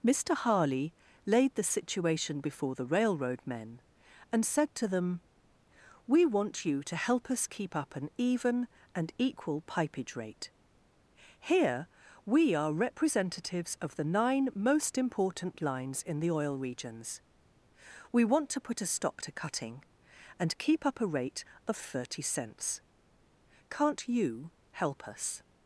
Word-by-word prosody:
Mister 270 +8 +4
Harley 165 - +2 0.3
laid 250 +5 +6
the 215 - -1
situation 160 -7 +1
before 140 -2 -3
the 130 -1 -6
railroad 145 - +2
men 115 -1 -9 0.5
and 230 -1 +4
said 295 +6 +3
to 230 - -1
them: 180 -2 -1 0.9
"We 315 +8 +8
want 205 - 0
you 140 -4 +1
to 170 +4 -6
help 245 +9 +1
us 255 -3 +1
keep 195 -4 -7
up 150 -1 -4
an 145 +1 -6
even 245 0 +2 0.3
and 170 -2 -3
equal 170 - -1
pipage 150 -6 -3
rate. 110 -3 -9 0.9
Here 355 +2 +3 0.4
we 295 - +6
are 155 +7 +2
representatives 185 - -1
of 170 -5 -6
the 155 -1 -2
nine 255 +8 +4
most 270 +9 +3
important 190 -9 -1
lines 135 -2 -2
in 170 -5 -5
the 170 +2 +1
Oil 145 -3 0
Regions. 125 -3 -7 0.9
We 240 -1 +6
want 285 +5 +3
to 275 - -3
put 235 -2 -4
a 200 - -1
stop - - 0
to - - -7
cutting 115 +5 -6 0.6
and 170 -2 0
keep 305 -1 +3
up 265 -3 0
a 220 - +3
rate 140 -6 -3 0.2
of - - 0
thirty - - -6
cents. - - -2 0.9
Can't 295 -2 +1
you 165 - -1 0.2
help 150 -6 -3
us?" - - -4
180 Hz, 145 wpm, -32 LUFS, 145-245 Hz, 0.9 s, We